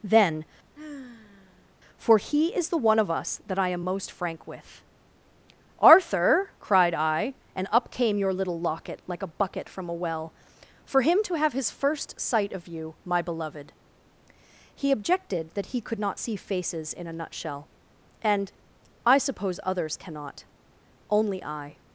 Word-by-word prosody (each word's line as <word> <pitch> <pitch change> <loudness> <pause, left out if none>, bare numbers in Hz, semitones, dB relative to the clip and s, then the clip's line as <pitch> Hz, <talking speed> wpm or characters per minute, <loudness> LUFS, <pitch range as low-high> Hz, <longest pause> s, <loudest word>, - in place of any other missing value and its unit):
Then, 190 -7 +4 1.5
for 225 -2 +6
he 295 +9 +1
is 350 -1 0
the 335 - +1
one 220 -4 +4
of 210 - +1
us 165 - -1
that 190 -1 -4
I 190 -1 +2
am 175 -1 -3
most 185 +1 -3
frank 170 -3 -6
with: - - -15 0.9
"Arthur," 330 - +7
cried 180 -4 +4
I, 160 - 0 0.2
and 190 +1 -4
up 240 +2 +3
came 230 -4 +1
your 195 -1 +1
little 185 -2 -2
locket 165 -1 -5
like 180 +1 -7
a 175 -5 -7
bucket 200 -3 -3
from 180 -3 -9
a - - -3
well, 165 -2 -5 0.5
for 270 -1 +3
him 350 - +4
to 365 - -3
have 310 -2 +2
his 260 -2 +2
first 285 +1 -2
sight 210 -4 +1
of 180 -2 -9
you, 160 -1 -9
my 175 -1 +1
Beloved. 160 -4 -7 1.0
He 275 0 0
objected 205 - -1
that 200 +5 -4
he 240 - -2
could 225 0 -6
not 200 -2 -2
see 225 -3 0
faces 175 -5 -3
in 175 -1 -10
a 165 - -8
nutshell; 155 -2 -8 0.5
and 205 -3 +1 0.5
I 255 +3 +8
suppose 245 -10 0
others 180 -5 -2
cannot: 150 -4 -11 0.7
only 210 -3 +1
I. 150 -1 -9
190 Hz, 160 wpm, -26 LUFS, 165-230 Hz, 1.5 s, I